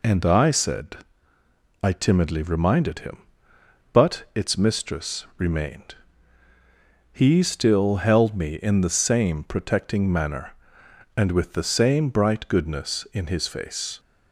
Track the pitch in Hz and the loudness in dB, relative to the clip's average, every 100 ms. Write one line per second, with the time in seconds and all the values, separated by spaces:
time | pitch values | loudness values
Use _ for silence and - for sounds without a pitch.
0 | 113 92 87 95 156 - - 60 - - | 2 2 4 4 4 2 -2 -6 -10 -18
1 | - _ _ _ _ _ _ _ 101 90 | -20 _ _ _ _ _ _ _ -2 0
2 | - 92 80 80 80 82 87 151 139 78 | 2 4 2 -2 -2 0 2 2 0 -6
3 | - - _ _ _ _ _ _ _ 120 | -14 -16 _ _ _ _ _ _ _ 4
4 | 160 - - - - - 107 - - 71 | 4 0 -8 -6 -4 0 0 0 -8 -10
5 | - - - - 90 80 73 - - - | -8 -12 -14 -6 -4 -2 -6 -10 -20 -20
6 | _ _ _ _ _ _ _ _ _ _ | _ _ _ _ _ _ _ _ _ _
7 | _ - 131 170 175 - 113 101 101 101 | _ 0 4 4 0 0 2 4 2 0
8 | 107 110 113 104 78 78 107 101 87 - | 4 4 4 0 -6 -4 0 2 2 -2
9 | - 120 101 78 - 95 - 104 - 104 | 0 0 0 -2 -6 -8 -2 -4 -2 -2
10 | 98 87 76 69 - - _ - - - | 0 0 -2 -6 -12 -20 _ -20 -20 -20
11 | - - 98 87 80 - - - 117 147 | -8 -2 0 0 -2 -6 -4 0 2 2
12 | 147 107 104 107 - 95 80 71 - - | 0 0 0 0 0 -2 0 -8 -8 -10
13 | - 107 90 90 - - - - - - | -8 -8 -4 -4 -4 -8 -10 -10 -10 -12
14 | _ _ _ | _ _ _